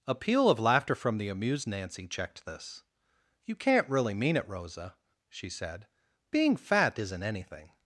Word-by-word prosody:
A 130 - -1
peal 250 +4 +3
of - - +4
laughter 120 +5 +4
from 120 -3 -2
the 105 -1 -5
amused 120 +8 -3
Nancy 95 -3 -8
checked 90 - -8
this. - - -13 0.6
"You 225 - -7
can't 255 - +3
really 130 -6 +1
mean 135 +11 +1
it, - - -1
Rosa," 85 -2 -12 0.3
she - - -11
said. 85 +6 -10 0.4
"Being 305 -5 +3
fat 205 -7 +3
isn't 95 -4 -6
anything. 95 -6 -8
110 Hz, 170 wpm, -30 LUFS, 95-145 Hz, 0.6 s, of